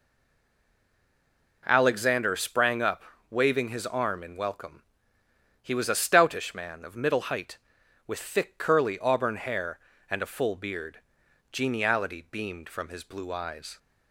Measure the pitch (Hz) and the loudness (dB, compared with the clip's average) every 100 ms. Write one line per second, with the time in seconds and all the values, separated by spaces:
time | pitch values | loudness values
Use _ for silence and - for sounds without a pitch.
0 | _ _ _ _ _ _ _ _ _ _ | _ _ _ _ _ _ _ _ _ _
1 | _ _ _ _ _ _ - 127 127 107 | _ _ _ _ _ _ 4 6 6 4
2 | 123 123 107 92 - 123 120 117 113 - | 2 2 2 0 0 4 4 4 0 -2
3 | - _ _ 113 135 131 120 120 101 127 | -12 _ _ 2 2 2 -2 -4 -4 -2
4 | 117 90 85 87 101 98 - - _ _ | -2 -4 -8 -4 -4 -4 -14 -18 _ _
5 | _ _ _ _ _ _ - 123 113 104 | _ _ _ _ _ _ -4 -2 0 0
6 | - 175 170 95 - 90 87 82 82 107 | 6 8 6 2 -8 -10 -12 -12 -12 -4
7 | 147 139 - 120 90 - _ _ _ _ | 0 0 0 -6 -6 -18 _ _ _ _
8 | - 104 - 202 - _ - 160 120 95 | -8 -8 -2 -2 -2 _ 2 4 4 0
9 | 127 131 123 107 - 107 87 - _ _ | 0 2 0 -4 -4 -4 -4 -8 _ _
10 | _ 101 95 - 123 92 101 92 80 - | _ -6 -6 -2 -2 -2 -8 -8 -10 -16
11 | _ _ _ _ _ - 131 117 107 113 | _ _ _ _ _ -2 0 2 2 2
12 | 95 87 - 107 104 87 80 - 85 107 | 0 -8 -10 -8 -6 -8 -10 -10 -8 -10
13 | - 98 90 90 85 78 - - _ _ | -12 -10 -6 -6 -6 -10 -14 -18 _ _
14 | _ | _